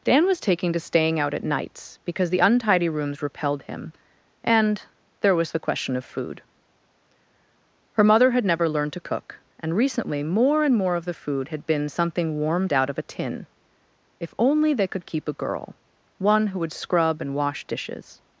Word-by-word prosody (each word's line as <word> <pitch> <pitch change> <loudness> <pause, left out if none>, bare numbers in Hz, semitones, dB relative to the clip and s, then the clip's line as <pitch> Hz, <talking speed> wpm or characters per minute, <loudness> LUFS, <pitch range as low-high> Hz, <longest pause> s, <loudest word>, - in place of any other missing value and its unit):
Dan 295 +7 +5
was 375 -2 +2
taking 180 -3 0
to 170 - 0
staying 160 -1 +2
out 145 0 0
at - - -5
nights, 150 -3 -5
because 175 0 -1
the 180 - +2
untidy 205 -8 +4
rooms 145 -2 -4
repelled 145 0 -3
him. - - -10 0.5
And 215 -2 +3 0.4
there 195 -2 +5
was 165 -1 0
the 165 - -1
question 130 -4 -2
of 125 - -3
food. - - -8 1.5
Her 215 - +5
mother 220 +5 +7
had 250 0 +2
never 170 -3 +2
learned 150 -1 -1
to - - -6
cook, - - -7 0.2
and 160 +2 -3
recently 235 - 0
more 250 - +3
and 280 -4 +4
more 185 -4 +1
of 170 -1 -4
the 175 - -3
food 140 -3 -5
had 155 -2 -8
been 150 -2 +1
something 165 0 -1
warmed 165 +3 0
out 130 0 +3
of 140 - -6
a - - -3
tin. - - -7 0.7
If 170 - -8
only 300 +5 +4
they 205 -8 +1
could 185 -1 -7
keep 155 -1 -5
a 150 - -2
girl, - - -6 0.4
one 215 +2 +3
who 190 -2 -5
would 165 -2 -3
scrub 165 -2 0
and 140 -2 -5
wash 145 0 -2
dishes. - - -8
170 Hz, 190 wpm, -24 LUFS, 150-210 Hz, 1.5 s, mother